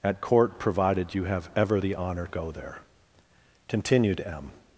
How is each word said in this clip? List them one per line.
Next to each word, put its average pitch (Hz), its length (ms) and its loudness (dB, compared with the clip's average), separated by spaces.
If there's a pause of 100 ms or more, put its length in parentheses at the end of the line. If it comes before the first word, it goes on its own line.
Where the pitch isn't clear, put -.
At 98 180 -2
court, 117 360 4
provided 95 560 0
you 95 120 -2
have 92 300 -4
ever 104 240 2
the 98 180 -2
honor 90 320 -6
go 82 260 -8
there," - 300 -14 (840)
continued 110 520 4
M. 73 320 -10 (260)